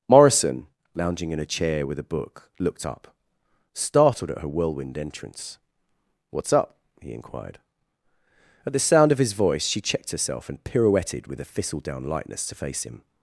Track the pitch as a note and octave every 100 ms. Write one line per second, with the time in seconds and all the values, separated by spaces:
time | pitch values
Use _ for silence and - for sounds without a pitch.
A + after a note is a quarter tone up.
0 | - C3 C#3+ - D2 B1+ - _ _ E2+
1 | F2 E2+ E2 D#2 D2+ - E2 D#2 C#2+ C#2+
2 | D2 D#2 - - _ _ F2 - D#2 -
3 | - _ _ _ _ _ _ - - D3
4 | D3 A#2+ D#2+ A#1+ D2+ D2+ E2 C#2 C2+ C2+
5 | D2+ - G1+ - - - _ _ _ _
6 | _ _ _ - - D3+ - _ _ _
7 | C2 A1+ A#1+ B1 G1+ G1+ _ _ _ _
8 | _ _ _ _ _ _ - C#3 - D#3+
9 | D3+ C3+ B2 G2+ F#2+ D2+ - G#2+ - -
10 | - - - B1 - C#2 - B2+ A2 G2
11 | E2+ B1 C2+ C2 C#2 - - D2+ D2+ C2+
12 | C2 D#2 - - - - C#2+ C2+ A#1+ A#1
13 | _ _